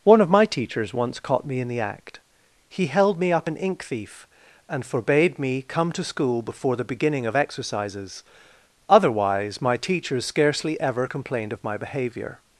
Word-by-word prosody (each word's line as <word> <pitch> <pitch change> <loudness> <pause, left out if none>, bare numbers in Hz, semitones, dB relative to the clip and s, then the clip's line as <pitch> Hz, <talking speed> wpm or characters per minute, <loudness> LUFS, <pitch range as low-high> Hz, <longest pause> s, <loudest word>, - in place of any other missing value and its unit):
One 215 +1 +10
of 195 - +4
my 200 +3 +8
teachers 115 - -4
once 120 0 -3
caught - - -1
me 130 -3 -4
in 125 - -4
the 120 0 -4
act. 105 -3 -7 0.5
He 185 -2 -2
held 200 -2 +3
me 180 -1 +2
up 165 0 +1
an 160 - -3
ink 190 -2 -4
thief 105 -4 -10 0.4
and - - -5
forbade 155 +4 +2
me 135 -1 -2
come 165 +5 -1
to 180 +2 -5
school 120 -5 -1
before 125 +2 -3
the 125 - -4
beginning 135 -1 -1
of 110 - -3
exercises 105 - -3 0.7
Otherwise 100 -1 +4
my 125 -1 +2
teachers 140 -8 -2
scarcely 150 +5 +1
ever 130 -1 -1
complained 125 -5 -5
of 120 - -10
my 105 -2 -4
behavior. 125 +1 -6
130 Hz, 175 wpm, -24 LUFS, 115-165 Hz, 0.7 s, One